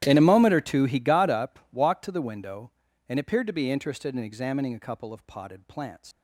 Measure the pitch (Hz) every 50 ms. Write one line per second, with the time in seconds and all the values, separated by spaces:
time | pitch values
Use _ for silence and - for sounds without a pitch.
0 | - 143 139 151 156 175 196 233 233 220 185 156 - - - 139 135 131 131 131
1 | 120 147 151 170 196 175 123 110 123 - _ - _ _ - 123 139 160 190 -
2 | - - 180 175 139 117 110 104 98 98 98 101 117 - _ _ _ _ _ _
3 | _ - 123 139 143 - 214 240 254 214 180 160 139 127 135 139 - 156 127 -
4 | - 143 131 127 113 107 107 110 127 131 135 143 139 127 120 110 - - 113 _
5 | - 107 110 107 _ - - 104 95 98 95 95 95 _ - 147 143 123 85 -
6 | _ - - _